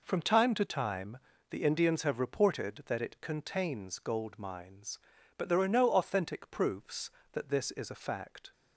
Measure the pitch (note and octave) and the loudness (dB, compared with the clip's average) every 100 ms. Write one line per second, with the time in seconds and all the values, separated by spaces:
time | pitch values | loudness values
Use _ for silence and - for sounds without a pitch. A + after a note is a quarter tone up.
0 | - F3+ - A3 B3 A3 G3+ - A#2 F#2+ | 0 -2 4 6 6 2 0 0 -2 -2
1 | G2 B2 _ _ _ - D#3 D#3 E3 E3 | -6 -12 _ _ _ 0 2 4 4 4
2 | D#3 A#2+ B2+ - G#3 - G2+ G#2 - A#2 | 0 0 -2 4 2 2 -6 -6 -4 -2
3 | A#2 - - D#3 - F#3+ F3+ A#2+ F#2+ - | -2 -8 -6 -6 -4 -4 -2 -4 -8 -8
4 | - A2+ A2 G2 G2 F2+ F2+ G2 G2+ - | -2 -2 -4 -8 -8 -8 -12 -14 -12 -14
5 | _ _ _ - F3+ F3 F#3+ A#3 B3 F#3+ | _ _ _ -8 2 2 4 4 4 4
6 | - G3 E3+ - - - E3+ G2 - - | 2 -2 -2 -6 -10 0 0 0 -8 -12
7 | - _ _ D3 C3+ C#3 - - A2+ - | -12 _ _ -8 -2 -2 -2 -8 -8 -8
8 | - G2+ - - - _ _ | -6 -6 -6 -16 -20 _ _